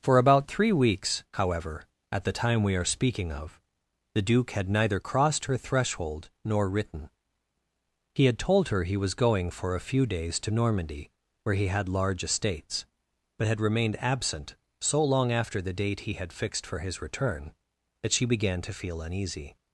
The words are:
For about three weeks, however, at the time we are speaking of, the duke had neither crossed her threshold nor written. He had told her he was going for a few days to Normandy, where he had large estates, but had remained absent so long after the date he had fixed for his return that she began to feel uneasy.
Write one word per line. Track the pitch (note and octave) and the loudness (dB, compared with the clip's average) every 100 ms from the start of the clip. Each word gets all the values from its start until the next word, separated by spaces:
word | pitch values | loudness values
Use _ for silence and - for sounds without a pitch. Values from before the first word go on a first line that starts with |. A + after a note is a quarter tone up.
For | - B2+ | 6 6
about | B2+ C#3 C#3 | 6 4 2
three | - A3 | 0 2
weeks, | F3 B2 F#2 - - - | 4 4 2 -2 -6 -6
however, | - F#2+ E2+ E2 D#2+ - _ _ | -2 0 0 -4 -10 -14 _ _
at | G2+ | -2
the | G2 | -2
time | - A#2+ A#2 | 0 0 2
we | G2+ | 2
are | F#2 | 2
speaking | F2 - C3 A2 E2+ | 0 0 0 0 -6
of, | D#2 D#2 - _ _ _ _ _ | -6 -10 -16 _ _ _ _ _
the | A2 | 0
duke | G2+ A#2+ B2 | 4 4 2
had | - F#2+ | -4 0
neither | G#2 A2 G2 | 2 2 0
crossed | - B2+ D3+ D3+ | 0 2 2 2
her | - B2+ | -2 -4
threshold | - C3 B2 - E2 D#2 - _ | 0 0 0 -2 -6 -6 -12 _
nor | A2 G#2+ G2 | 0 2 2
written. | G2+ G#2+ D#2+ C#2+ _ _ _ _ _ _ _ _ _ _ | 0 -2 -10 -12 _ _ _ _ _ _ _ _ _ _
He | - | 2
had | C3 A2+ | 2 2
told | - G3 F#3 | 2 2 2
her | G2+ | 0
he | F2 G2 | 0 0
was | G2 | -2
going | - A#2+ G2+ F2 | 2 4 4 0
for | - F#2 | -4 -4
a | F2+ | -4
few | - C3 B2+ | 0 0 2
days | F2+ E2 - | 0 -4 -4
to | - | -2
Normandy, | A2 A#2 G#2 D#2+ D2 D2 _ _ _ | 2 2 2 -2 -8 -12 _ _ _
where | - | -2
he | G2 G2 | 0 0
had | G2+ F#2 | 0 0
large | F#2+ F#2+ F#2 | 0 0 -2
estates, | E2 - A2 D#2+ _ - - _ _ _ _ - | -4 -2 -2 -4 _ -10 -10 _ _ _ _ -2
but | G#2+ | 0
had | A2 | 2
remained | G#2+ A2 A2+ G#2 | 2 2 0 0
absent | B2 C3+ - D#2 C#2+ - _ _ | -2 -2 -2 -6 -12 -18 _ _
so | - D3 | -2 2
long | D3 C3+ B2 | 4 4 2
after | A#2 A2+ G2+ | 0 -2 -4
the | F2+ | -4
date | F2+ G2+ G2+ | -2 -2 -4
he | - | -6
had | - F2+ | -8 -8
fixed | - A2 - - | -6 -6 -6 -8
for | F2+ | -6
his | F#2 E2+ | -6 -8
return | D2+ - C3 D2+ D2 _ _ _ _ _ | -10 -4 -4 -4 -10 _ _ _ _ _
that | A#2 | -2
she | - | 0
began | B2 A#2 G2 F2+ | 0 0 0 -2
to | F2 | -6
feel | F#2+ F#2 E2 | -10 -8 -8
uneasy. | E2 F#2 F#2+ - C#2+ _ _ | -6 -6 -6 -8 -12 _ _